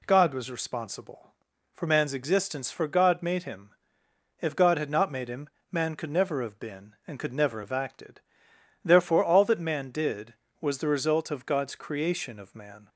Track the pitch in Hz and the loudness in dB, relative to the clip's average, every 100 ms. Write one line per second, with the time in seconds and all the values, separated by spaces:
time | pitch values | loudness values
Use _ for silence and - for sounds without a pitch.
0 | - 190 170 131 120 123 - 123 110 - | 6 6 6 0 -8 -10 -6 -6 -8 -10
1 | 107 - _ _ _ _ _ - 160 156 | -14 -18 _ _ _ _ _ -6 2 4
2 | 147 135 127 190 - 143 127 - 151 180 | 4 -4 0 0 0 -8 -10 -4 0 4
3 | 185 165 170 180 175 98 101 _ _ _ | 4 4 -2 -4 -4 -12 -16 _ _ _
4 | _ _ _ _ 160 139 175 156 143 151 | _ _ _ _ -4 4 4 4 0 0
5 | 180 135 123 123 147 _ _ 170 160 156 | 0 -2 -8 -10 -12 _ _ -2 -2 -4
6 | 147 160 185 143 117 104 113 95 104 _ | -2 -2 0 -2 -4 _ -12 -10 -16 _
7 | - 139 135 131 147 110 101 131 135 - | -14 -8 -6 0 0 -2 -6 -4 -6 -10
8 | - - _ _ _ _ _ _ 165 175 | -20 -20 _ _ _ _ _ _ 4 4
9 | 175 170 170 180 202 202 165 151 135 135 | 6 2 6 4 4 0 0 -4 -6 -2
10 | 151 104 113 _ _ _ 151 139 151 143 | -2 -2 -10 _ _ _ -4 -2 0 0
11 | 156 156 156 135 - 143 139 - - 147 | 2 0 -2 -8 -2 -2 -2 -10 -8 -2
12 | 160 175 - 107 98 110 104 104 104 | -2 -2 -6 -12 -16 -16 -16 -18 -20